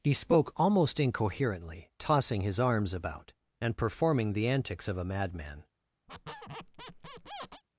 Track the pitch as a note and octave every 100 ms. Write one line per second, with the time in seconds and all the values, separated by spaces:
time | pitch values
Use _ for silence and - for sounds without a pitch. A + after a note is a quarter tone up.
0 | D3 C3+ - E3 - - F3 G3+ D3+ -
1 | C3+ - G#2+ - C3 F2+ E2 F2 - _
2 | - D3 - G#2+ G2 G2 B2+ A2 G2 F2+
3 | E2+ D2+ - _ _ _ A#2 A2+ A2+ -
4 | E3 C#3 G#2+ G2+ A2+ C3+ - - - F#2
5 | F2+ G2 G2 F2 D2 D2 - _ _ _
6 | _ - - A5+ G5+ - - - B4 -
7 | C5+ B4+ - G5 C5 G#5 _